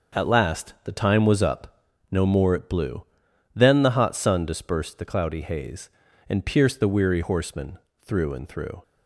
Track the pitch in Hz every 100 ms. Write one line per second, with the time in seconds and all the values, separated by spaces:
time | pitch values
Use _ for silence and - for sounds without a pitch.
0 | _ - 82 117 90 80 - - - -
1 | 101 107 107 101 87 65 - _ _ _
2 | _ 95 95 98 95 87 - 90 69 62
3 | _ _ _ _ _ 107 127 143 135 123
4 | 117 - - 92 80 80 - 82 78 -
5 | - 101 82 80 76 80 60 - - _
6 | _ _ _ 101 - 147 135 - 104 101
7 | 95 87 80 90 82 - 71 92 _ _
8 | - 101 76 64 69 - - - _ _